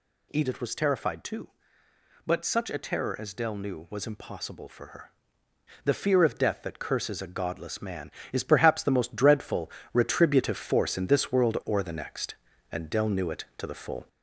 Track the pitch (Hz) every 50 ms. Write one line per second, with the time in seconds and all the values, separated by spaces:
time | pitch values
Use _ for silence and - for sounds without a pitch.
0 | _ _ _ _ _ _ - 147 151 131 123 - 120 110 - - 156 147 139 -
1 | - - 85 85 _ - 214 226 - _ _ _ _ _ _ _ _ _ _ _
2 | _ _ _ _ _ - 170 170 - - - 226 226 - - 143 - - 180 165
3 | 143 110 98 - 107 101 - - 117 113 107 101 98 101 92 80 85 - 104 104
4 | - 117 107 _ - - 101 92 - - 92 76 73 71 - - 71 - - -
5 | - - _ _ _ _ _ _ _ _ _ _ _ _ - - _ 147 135 -
6 | - 196 190 185 170 143 113 - 131 110 - - - 95 - - - - 139 120
7 | - - 101 92 95 87 92 - 92 90 90 - - 82 - - 98 95 90 78
8 | 76 78 _ - - - - 127 - - 156 - 160 160 - - - 147 135 127
9 | 120 - - 104 127 143 147 139 - - 104 90 80 - - - - - - 123
10 | 117 - - - 170 151 139 135 - - 98 - - - 135 120 117 - - -
11 | 92 90 139 139 - - - 127 123 117 110 - - - 107 101 92 87 80 80
12 | 73 - _ - - - - _ _ _ _ _ _ _ - 82 82 78 - 110
13 | 110 110 101 95 92 82 80 - - _ _ - - 78 73 - - - 67 64
14 | - _ _ _